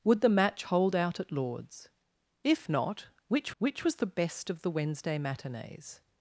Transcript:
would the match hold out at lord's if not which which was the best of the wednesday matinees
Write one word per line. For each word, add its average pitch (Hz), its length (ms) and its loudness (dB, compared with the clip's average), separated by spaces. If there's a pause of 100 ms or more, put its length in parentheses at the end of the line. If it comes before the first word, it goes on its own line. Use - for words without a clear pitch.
would 214 180 6
the 247 80 6
match 196 360 2
hold 185 300 2
out 175 240 0
at - 120 -8
lord's 123 580 -6 (540)
if 302 260 0
not 151 380 -2 (200)
which 285 300 -2
which 277 280 -2
was 330 120 2
the - 100 0
best - 440 -4
of 165 120 -6
the 185 80 -2
wednesday 151 480 -2
matinees 139 840 -8 (180)